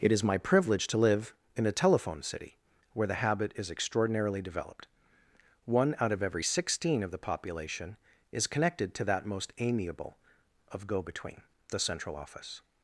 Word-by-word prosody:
It 105 - +6
is 110 0 +4
my 95 -3 +3
privilege 110 - +4
to 110 - 0
live 110 -1 +4 0.2
in 115 -3 +1
a - - +3
telephone 100 - +3
city - - -7 0.4
where 110 - +1
the 100 - -2
habit 105 +2 0
is 105 -4 -6
extraordinarily 105 +2 0
developed. 95 -2 -9 0.8
One 125 +6 +3
out 115 -2 +2
of 100 -1 -1
every 90 -4 -2
sixteen 165 - +2
of 95 - -6
the 95 - -7
population 80 -3 -6 0.3
is - - +1
connected 160 - 0
to - - -3
that 95 +2 0
most 100 -2 -5
amiable 115 - -3 0.6
of 100 +1 -9
go 100 -2 -2
between, 85 0 -11 0.3
the - - -3
Central - - -2
Office. - - -12
105 Hz, 170 wpm, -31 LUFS, 95-115 Hz, 0.8 s, It